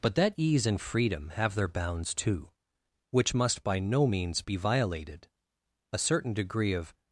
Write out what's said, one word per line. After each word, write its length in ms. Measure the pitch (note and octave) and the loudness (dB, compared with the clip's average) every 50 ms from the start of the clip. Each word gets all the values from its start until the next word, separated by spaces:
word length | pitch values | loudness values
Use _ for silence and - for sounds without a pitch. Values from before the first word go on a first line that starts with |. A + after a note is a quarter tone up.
But 140 | - A2+ G2 | 0 2 2
that 180 | - F#3 G#3+ G#3 | 4 2 2 2
ease 300 | - D#3+ D#3+ D3+ C3+ G#2+ | 0 2 2 4 4 4
and 160 | A2 G#2 F#2 | 2 0 0
freedom 480 | - - - A2+ A#2+ A2 F2+ D2+ D2 D#2 | -2 -2 0 2 2 2 0 -2 -6 -8
have 240 | - G#2+ A2 A2 G2+ | -2 -2 -2 0 2
their 120 | G#2+ G2+ | 0 -2
bounds 460 | F2+ - F2+ E2+ F2 E2+ E2+ E2 - - | 0 0 -2 -2 -2 -2 -4 -4 -4 -4
too, 380 | - - A2+ G2+ D#2+ - - _ _ _ _ _ _ _ _ _ _ _ _ | -2 0 0 -2 -2 -4 -12 _ _ _ _ _ _ _ _ _ _ _ _
which 240 | - B2+ A#2+ - - | 0 2 2 2 2
must 280 | B2 B2 A#2+ - - _ | 2 2 0 0 -2 _
by 140 | G#2 F#2+ F#2+ | 0 0 0
no 280 | F#2+ G2 A#2+ C#3 D3 | 0 0 2 4 4
means 360 | B2+ G2+ F#2 F2+ F2 D#2+ - | 4 4 0 0 -2 -4 -6
be 160 | - - G2 | -4 -4 -4
violated. 720 | F2+ F#2 G#2 A#2 C3+ A#2+ F#2+ E2+ D#2+ D#2 D2+ D2+ - - _ _ _ _ _ _ _ _ _ _ _ _ _ | -2 0 0 2 2 0 0 -2 -6 -8 -10 -14 -16 -20 _ _ _ _ _ _ _ _ _ _ _ _ _
A 60 | - | -6
certain 360 | - - - D#3+ E3+ - B2+ G#2 | -4 0 0 0 0 0 -2 -2
degree 380 | G#2 G2+ F2+ - A2+ G#2+ G2+ | -2 -4 -2 0 0 2 2
of 220 | F#2+ F2 E2 - - _ _ _ | 0 0 -4 -8 -16 _ _ _